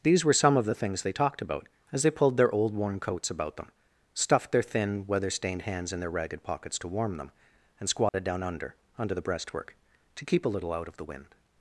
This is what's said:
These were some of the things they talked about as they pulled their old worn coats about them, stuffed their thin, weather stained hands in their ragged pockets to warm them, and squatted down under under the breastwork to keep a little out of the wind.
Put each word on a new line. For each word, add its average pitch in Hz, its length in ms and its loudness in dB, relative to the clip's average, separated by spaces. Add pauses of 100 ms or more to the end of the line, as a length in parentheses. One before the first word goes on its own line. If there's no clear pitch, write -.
These 165 220 4
were 147 80 8
some 143 240 6
of 117 80 4
the 110 100 0
things 98 280 -2
they 95 100 -2
talked - 280 -2
about 76 280 -6 (220)
as 139 100 -2
they 160 80 6
pulled 139 280 4
their 123 160 6
old 107 200 2
worn 101 260 -2
coats - 300 -6
about 80 300 -6
them, - 120 -12 (440)
stuffed - 400 2
their 123 100 4
thin, 101 440 -2
weather 98 220 0
stained 92 340 -4
hands 90 280 -6
in 90 80 -6
their 87 120 -4
ragged 82 320 -6
pockets 80 360 -8
to - 80 -8
warm 98 300 -2
them, 67 140 -12 (480)
and 98 100 -4
squatted 98 340 0
down 92 180 -2
under 82 340 -6 (220)
under 101 180 -2
the 90 60 -4
breastwork - 540 -6 (400)
to - 100 -12
keep - 200 0
a 117 80 0
little 87 200 -4
out 82 140 -6
of 80 100 -16
the 80 80 -10
wind. 71 300 -14 (280)